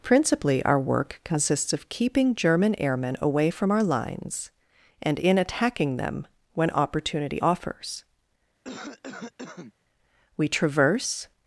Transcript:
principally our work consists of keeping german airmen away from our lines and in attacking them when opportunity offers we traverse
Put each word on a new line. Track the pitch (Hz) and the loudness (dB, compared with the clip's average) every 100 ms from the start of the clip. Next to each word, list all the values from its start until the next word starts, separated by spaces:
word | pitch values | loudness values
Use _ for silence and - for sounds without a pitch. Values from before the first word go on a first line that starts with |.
principally | - 262 311 294 147 131 | 6 4 6 2 2 2
our | - 139 | 2 2
work | 131 123 139 - | 2 0 0 -8
consists | - 156 - 147 - | -4 -2 0 0 0
of | 147 - | -6 -6
keeping | - 240 277 262 | -2 0 2 2
german | 226 170 165 214 | 2 4 4 4
airmen | - 139 131 127 131 | 2 0 0 -2 -2
away | 151 147 156 | 0 2 0
from | - 196 | 0 0
our | 208 | 2
lines | 202 127 - - - - - _ _ _ _ _ | 2 0 -4 -10 -10 -10 -12 _ _ _ _ _
and | - 143 | -2 2
in | 180 190 | 4 4
attacking | 180 - 240 - 143 127 | 2 -2 -2 0 -2 -2
them | 151 - 143 _ _ | -6 -6 -12 _ _
when | - 165 | -2 0
opportunity | - 143 156 - 156 143 - | 0 0 -2 -4 -6 -4 -2
offers | 160 180 - - - - _ _ _ _ _ _ - - 294 - 277 - 233 - - - 135 _ _ _ _ _ _ - | 0 0 -6 -12 -14 -14 _ _ _ _ _ _ -16 -14 -14 -14 -16 -14 -14 -14 -16 -14 -18 _ _ _ _ _ _ -4
we | 151 | -2
traverse | - 160 147 139 226 - - - _ | 0 0 4 4 4 -2 -8 -12 _